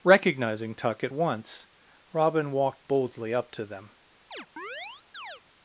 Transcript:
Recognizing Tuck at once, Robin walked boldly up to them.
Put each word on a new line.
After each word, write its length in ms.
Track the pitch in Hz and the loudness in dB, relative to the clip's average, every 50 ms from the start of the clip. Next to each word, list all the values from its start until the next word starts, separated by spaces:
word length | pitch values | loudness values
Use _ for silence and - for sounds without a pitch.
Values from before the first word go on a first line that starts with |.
| - | 10
Recognizing 680 | 180 190 196 - 190 147 131 123 113 107 110 113 110 113 | 8 8 8 8 2 0 2 -2 -2 -2 -4 -6 -8 -8
Tuck 300 | - - 120 107 - - | -2 -2 -2 -2 -2 -4
at 100 | 123 | -4
once, 560 | 131 147 170 160 120 107 110 - - - - - _ - - - - - - - | -2 -2 0 0 0 -2 -6 -8 -8 -10 -10 -14 _ -20 -20 -20 -20 -20 -20 -6
Robin 400 | - 160 156 160 156 160 151 143 | 0 2 2 4 4 2 -2 0
walked 340 | 135 135 139 135 - - _ | 0 0 0 0 -2 -6 _
boldly 480 | - 139 139 127 120 - 120 117 110 117 | 0 2 2 2 0 -6 -8 -6 -2 -2
up 160 | 123 120 - | -2 -2 -4
to 140 | - - 107 | -10 -10 -10
them. 240 | 101 104 95 104 107 - _ _ _ - - - - - 381 233 _ _ 311 359 415 523 605 719 831 932 1077 - - 1077 1077 1077 807 622 480 _ - _ _ | -10 -10 -14 -14 -18 -20 _ _ _ -20 -20 -20 -16 -16 -16 -16 _ _ -14 -12 -12 -12 -12 -12 -14 -16 -20 -20 -20 -16 -16 -14 -14 -16 -16 _ -20 _ _